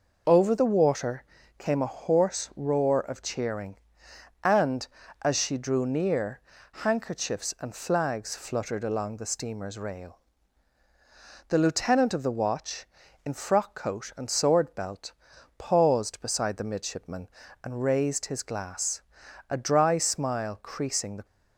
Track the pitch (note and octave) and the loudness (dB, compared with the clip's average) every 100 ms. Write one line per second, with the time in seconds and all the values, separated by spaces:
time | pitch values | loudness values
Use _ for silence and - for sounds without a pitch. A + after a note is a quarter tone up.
0 | _ _ - E3+ G3 A3+ B3+ G3 D3+ C#3 | _ _ 6 6 6 4 4 6 4 4
1 | B2+ B2+ _ - _ _ - C#3+ B2+ - | -4 -6 _ -20 _ _ -2 0 0 -4
2 | - E3 F#3 - - - C#3+ C#3+ C#3 C#3 | 2 4 4 0 -10 -6 0 2 4 2
3 | - B2+ - - A#2+ G#2+ G2 G2 _ _ | 0 -8 -8 -4 -4 -4 -8 -14 _ _
4 | - - - _ F3+ G#3 D3 B2+ - - | -20 -20 -20 _ 2 4 4 -2 -6 -16
5 | - - D3 C3+ - C3 B2+ C3 B2+ C#3 | -20 -4 0 0 -2 -4 0 0 0 0
6 | F#3+ D3+ G#2 B2 _ - - - A3 A3+ | 0 0 -2 -8 _ -20 -20 -4 -2 -2
7 | - - - G#2+ - - B2 - - F3 | -2 -8 -4 -4 -6 -8 -10 -10 -2 0
8 | D#3 A2+ - - - A#2+ G#2+ A2 A2+ A2 | 0 -4 -8 -12 -4 -4 -2 -4 -2 -2
9 | G#2 A2 G#2+ - A#2 G#2+ G2+ G#2+ G#2 F2+ | -4 -6 -8 -6 -6 -6 -8 -8 -8 -8
10 | F2 - _ _ _ _ _ _ _ _ | -14 -18 _ _ _ _ _ _ _ _
11 | _ - - - _ E3 D#3+ - - B3+ | _ -20 -20 -20 _ 4 4 2 2 4
12 | B3+ D#3+ C3 A2+ G#2 C3 - - - _ | 4 0 -2 0 0 0 -6 -14 -14 _
13 | - _ - - - G3 G#3 - G#2+ G2+ | -20 _ -10 -8 2 2 2 -8 -6 -6
14 | - - B2+ - D3 E3+ D#3 - F#2+ G2+ | -10 -12 -4 2 4 4 2 -4 -8 -8
15 | - _ _ - - _ - F3 E3 B2 | -14 _ _ -20 -20 _ 2 4 6 4
16 | G#2+ - A#2 - A2 G2+ G#2+ G2+ - - | 0 -8 -6 -2 -2 -2 -4 -4 -6 -8
17 | - F2+ F#2 - - - - B2 C3 C3+ | -8 -10 -10 -18 -20 -14 -10 -2 0 2
18 | C#3+ C#3 - C#3 - A2 F#2 F#2 - - | 0 -2 -6 -8 -6 -6 -6 -6 -6 -6
19 | _ _ - - - C3+ - D3 D#3 E3+ | _ _ -20 -20 -8 -6 2 4 6 4
20 | - - C3+ A#2+ A2 G2+ - - C#3 - | 0 -2 -2 -2 -4 -8 -12 -6 -4 -2
21 | G2+ G2+ - _ _ | -6 -10 -14 _ _